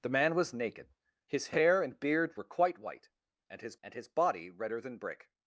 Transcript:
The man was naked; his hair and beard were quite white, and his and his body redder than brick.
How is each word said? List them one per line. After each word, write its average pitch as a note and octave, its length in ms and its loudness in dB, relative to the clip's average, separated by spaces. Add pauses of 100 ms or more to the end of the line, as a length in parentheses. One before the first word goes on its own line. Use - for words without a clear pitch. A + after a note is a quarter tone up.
The B2 80 -4
man C#3+ 240 4
was E3 200 0
naked; A#2 360 -4 (380)
his - 220 -4
hair E3+ 340 4
and C3+ 160 -8
beard D#3 360 0
were G#2 80 -10
quite F3 360 0
white, G2+ 320 -12 (360)
and G2 140 -14
his A2+ 200 -10
and G2+ 140 -16
his A#2+ 140 -10
body G#2 420 0
redder G#2 320 -6
than B2+ 160 -12
brick. - 340 -10 (160)